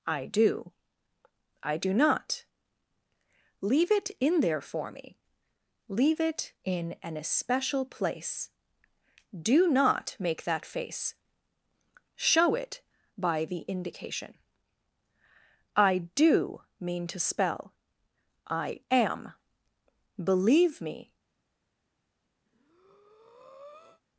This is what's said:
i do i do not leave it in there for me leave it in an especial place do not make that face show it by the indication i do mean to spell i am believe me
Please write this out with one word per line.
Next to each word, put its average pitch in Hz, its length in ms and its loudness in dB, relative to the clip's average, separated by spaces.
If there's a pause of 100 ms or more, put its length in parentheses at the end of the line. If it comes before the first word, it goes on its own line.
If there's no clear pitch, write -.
i 147 180 -4
do 190 460 0 (880)
i 151 160 -2
do 190 160 0
not 269 520 0 (1160)
leave 294 300 2
it 415 280 0
in 330 200 4
there 160 220 2
for 139 300 -6
me - 260 -18 (720)
leave 269 320 0
it 320 340 -4 (100)
in 170 400 -4
an 165 140 -8
especial 262 680 -2
place - 640 -6 (920)
do 294 300 4
not 262 480 2
make 170 260 -2
that 160 220 -2
face - 500 -8 (1000)
show 320 400 2
it - 260 -8 (360)
by 165 280 0
the 180 220 -4
indication - 680 -8 (1400)
i 185 400 4
do 269 460 4 (180)
mean 175 280 -4
to 202 120 -10
spell - 540 -2 (720)
i 156 320 -4 (100)
am 202 440 0 (920)
believe 220 580 4
me - 320 -10 (3000)